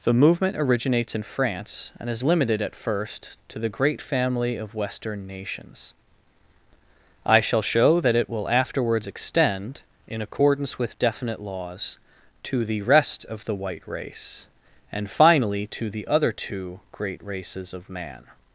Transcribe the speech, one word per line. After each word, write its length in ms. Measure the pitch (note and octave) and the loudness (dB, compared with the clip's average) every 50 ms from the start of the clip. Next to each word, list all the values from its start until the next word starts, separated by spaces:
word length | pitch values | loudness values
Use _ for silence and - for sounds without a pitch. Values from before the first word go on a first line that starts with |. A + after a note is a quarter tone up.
| - | 4
The 100 | C3 A#2+ | 4 6
movement 420 | A#2+ C#3 D#3+ F3 E3+ F#3+ F#3+ - | 8 8 6 6 4 0 -2 0
originates 560 | - D3+ B2+ B2 A#2 - C3+ B2 A#2+ A2+ - - | 0 2 2 2 2 2 2 2 2 0 0 -4
in 80 | A2 | -6
France, 680 | G#2+ - - - C3 A#2 F#2 F#2 - - - - - - _ - | -6 -4 -2 0 0 0 0 -4 -6 -6 -8 -8 -12 -14 _ -10
and 80 | - A#2+ | -6 -4
is 140 | A#2 A2+ B2 | -4 0 2
limited 360 | D3 F3 E3+ C#3 A2 A2 G2+ | 2 4 4 4 2 2 0
at 140 | G#2+ - - | 0 -4 -6
first 640 | - - A#2 G#2+ G2+ G#2+ G#2 - - - - - _ _ - | -6 -4 -2 -2 -2 -2 -6 -8 -14 -14 -16 -18 _ _ -12
to 100 | - A#2 | -8 -4
the 100 | A2+ A2 | -4 -4
great 320 | G2+ - C3 D3+ C3+ G#2+ | 0 2 0 0 0 -2
family 560 | - - C#3 C3 B2+ B2+ B2+ A#2+ A#2+ B2 A#2+ | -6 -2 0 0 2 2 2 0 0 0 -2
of 160 | F#2 A2 G#2+ A2 | -2 -6 -6 -2
Western 540 | A2 G#2 G2 - - - A2+ G#2+ G2+ F#2+ | -4 -2 -2 -4 -6 -6 -6 -6 -6 -8
nations. 680 | F#2+ F#2+ F#2+ G2 - - - - - - - - - - _ _ _ _ _ _ _ _ _ _ _ _ _ _ _ _ _ _ _ _ _ _ _ _ _ _ | -8 -10 -10 -8 -8 -10 -10 -12 -14 -12 -12 -12 -12 -14 _ _ _ _ _ _ _ _ _ _ _ _ _ _ _ _ _ _ _ _ _ _ _ _ _ _
I 160 | - A2 A2+ | 4 4 6
shall 220 | A2 - - A2+ | 6 4 0 2
show 380 | G#2 - - A#2 A#2+ C#3+ E3 F3 | 0 2 2 4 6 6 6 4
that 160 | D3+ B2 A2+ | 4 2 2
it 140 | A#2+ A#2+ - | 2 0 0
will 200 | A2+ G#2+ G2 D2+ | -4 -4 -2 0
afterwards 580 | A#2 B2+ C3 - - C#3 B2 A#2 A2+ A2 G#2 | 2 0 0 0 0 0 0 2 0 0 -2
extend, 720 | G2+ - - - - - E3 D#3 A#2 G2 F#2+ G2 A#2 C#3 - _ _ _ _ _ | -4 -8 -8 -8 -2 2 2 2 2 2 -2 -6 -8 -10 -12 _ _ _ _ _
in 140 | - A2+ A2 | -10 -6 -6
accordance 560 | A2 - - - C#3+ C#3+ C#3 C#3 C#3+ C3+ - | -6 -6 0 2 4 4 4 2 -2 -6 -4
with 220 | - B2 A2 - _ | -4 -4 -4 0 _
definite 420 | B2 A#2 G#2+ - C3 A#2 A2 - | 0 0 2 0 -6 -6 -4 -6
laws, 560 | G#2 G2+ F#2+ F#2 F2+ F2 F2+ - - - - _ _ _ _ _ _ _ _ _ - | -6 -6 -6 -6 -6 -8 -6 -8 -8 -8 -8 _ _ _ _ _ _ _ _ _ -6
to 200 | - - B2 A2+ | -2 0 0 0
the 200 | G#2 A2 G#2+ G2+ | 0 -2 -2 4
rest 420 | G#2+ C#3 D#3 - - - - - - | 6 6 6 6 4 -4 -6 -6 -8
of 160 | A2+ G#2 - | -10 -8 -4
the 100 | - G#2 | -4 -4
white 280 | F#2+ G2 F#2+ F2+ E2 - | -2 -4 -6 -6 -8 -8
race, 640 | - F2+ E2 - - - - - - - - - _ _ _ _ _ _ - _ _ | -8 -6 -6 -6 -8 -8 -8 -6 -6 -6 -8 -10 _ _ _ _ _ _ -20 _ _
and 180 | - G#2+ G#2 G2 | -6 -6 -6 -6
finally 560 | - - D3+ E3 E3+ D3 A#2+ G#2 G2+ G2+ G#2 | 4 6 8 8 8 6 4 2 0 -2 -4
to 220 | G#2 - - A#2 G#2+ | -6 -6 -6 -6 -4
the 160 | G2 G#2+ G2+ | -4 -6 -2
other 240 | - C#3+ D#3 D3+ B2 | 0 2 2 2 2
two 500 | G#2 - - - A2+ G2 F#2 F2+ F2+ F#2+ _ _ | 0 -4 -8 -6 -6 -6 -6 -8 -10 -12 _ _
great 320 | - - G#2+ G2 F2+ D#2 - | -8 -6 -6 -6 -6 -8 -8
races 480 | G2+ G2+ F#2+ F#2 - - F#2+ F#2 - | -8 -8 -6 -6 -6 -6 -6 -6 -6
of 160 | - F#2 F#2 | -8 -8 -10
man. 380 | - F#2 F2+ E2+ D2 C2 A#1+ A#1 - - _ _ _ | -10 -10 -8 -8 -10 -12 -16 -18 -20 -20 _ _ _